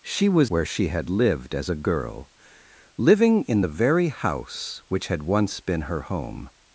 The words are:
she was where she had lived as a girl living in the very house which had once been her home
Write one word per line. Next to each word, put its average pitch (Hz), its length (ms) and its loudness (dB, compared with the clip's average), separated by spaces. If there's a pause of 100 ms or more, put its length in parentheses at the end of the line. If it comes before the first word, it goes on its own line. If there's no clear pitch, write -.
she - 260 0
was 156 220 4
where 82 180 2
she 92 220 -2
had 78 200 -2
lived 90 460 0
as 71 160 -4
a 85 60 0
girl 67 560 -4 (680)
living 208 460 4
in 104 180 2
the 92 80 2
very 139 400 0
house - 800 -6
which 95 200 -2
had 80 140 -2
once 98 380 0
been 82 220 -2
her 73 200 -4
home 58 460 -6 (260)